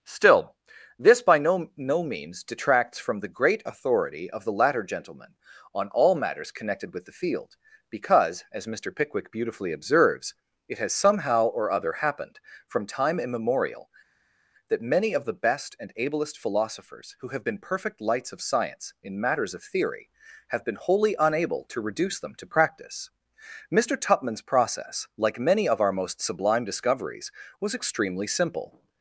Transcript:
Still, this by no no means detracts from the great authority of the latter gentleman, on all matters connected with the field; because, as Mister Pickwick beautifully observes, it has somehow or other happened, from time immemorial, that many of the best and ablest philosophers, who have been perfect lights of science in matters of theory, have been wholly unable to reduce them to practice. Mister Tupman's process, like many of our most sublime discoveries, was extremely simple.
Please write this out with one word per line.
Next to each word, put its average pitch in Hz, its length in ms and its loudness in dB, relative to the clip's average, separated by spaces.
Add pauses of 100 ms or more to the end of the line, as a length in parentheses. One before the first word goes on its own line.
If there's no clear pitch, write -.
Still, - 500 6 (420)
this 233 240 8
by 175 160 6
no 165 400 0
no 139 260 0
means 90 400 -8
detracts - 560 2
from 110 200 -4
the 98 80 -6
great 147 380 0
authority 87 640 0
of - 160 -10
the 110 80 -2
latter 120 300 2
gentleman, 82 520 -10 (380)
on 101 160 -4
all 170 260 4
matters 82 360 -4
connected 101 420 -6
with 90 120 -8
the - 120 -20
field; 147 380 -4 (360)
because, 101 600 2
as 101 140 -8
Mister 110 260 -8
Pickwick - 400 -4
beautifully 110 400 -4
observes, 85 600 2 (340)
it 107 120 -10
has 107 120 -2
somehow 143 540 2
or 107 260 0
other 85 200 0
happened, - 480 -4 (280)
from 107 200 -2
time 151 320 0
immemorial, 117 720 -2 (760)
that 113 120 0
many 175 320 0
of 135 140 -2
the 113 80 -4
best 120 460 -2
and 104 160 -12
ablest 147 420 -4
philosophers, - 840 -4
who 123 80 -12
have 127 160 -8
been 107 140 -2
perfect - 440 -6
lights 117 320 -2
of - 80 -14
science 98 500 -4 (100)
in 98 160 -10
matters 117 360 -2
of 90 100 -14
theory, 90 460 -4 (380)
have - 180 -4
been 107 100 -4
wholly 202 420 2
unable 156 460 0
to - 160 -6
reduce 113 400 -4
them 71 140 -12
to - 120 -18
practice. - 640 -2 (600)
Mister 240 260 2
Tupman's 123 460 0
process, - 720 -2
like 110 240 0
many 185 260 2
of 110 140 0
our 98 140 4
most 92 260 -6
sublime 104 460 0
discoveries, 98 680 -4 (260)
was 208 160 -4
extremely 101 540 -4
simple. - 540 -4 (180)